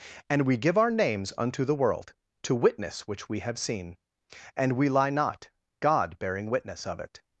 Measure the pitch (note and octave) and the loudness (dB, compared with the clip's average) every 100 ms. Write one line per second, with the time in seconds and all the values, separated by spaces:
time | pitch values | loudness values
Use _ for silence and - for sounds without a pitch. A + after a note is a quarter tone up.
0 | - - _ C#3+ C3+ B2 D3 F#3 A#3 A3+ | -18 -20 _ 2 4 4 4 4 2 2
1 | E3 G#2 F#2+ - A#2+ B2+ C3 D3 B2 E2 | 2 0 -4 -2 -4 0 0 2 2 0
2 | - _ _ _ - B2 F#3 - G2 - | -6 _ _ _ -2 2 2 0 -8 -8
3 | - G2+ - G#2+ A#2 A#2 - G#2+ F2 F2+ | -10 -10 -6 -6 -4 -6 -6 -6 -8 -14
4 | _ _ _ - - - C3 B2+ C#3+ C3+ | _ _ _ -20 -12 -2 0 2 4 4
5 | C#3 C#3+ C#3 - - _ _ _ D3 D3+ | 2 0 -2 -4 -20 _ _ _ 2 2
6 | F2 E2+ G2 F#2+ G#2+ B2+ G2 F2 - F2 | 0 -4 -4 -4 -2 -4 -4 -10 -8 -8
7 | - - _ _ | -10 -16 _ _